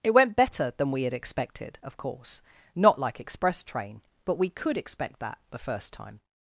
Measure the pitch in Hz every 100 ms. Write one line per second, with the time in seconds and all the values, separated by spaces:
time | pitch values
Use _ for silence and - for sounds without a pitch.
0 | 220 233 262 214 254 - 131 - 139 135
1 | 123 120 - - 123 - 117 - 127 -
2 | 135 127 - - _ - _ 170 208 -
3 | 127 - 120 - 185 180 - 123 101 107
4 | _ _ - 165 185 - 320 233 - -
5 | 135 - 113 - _ - - 107 - -
6 | 104 104 _ _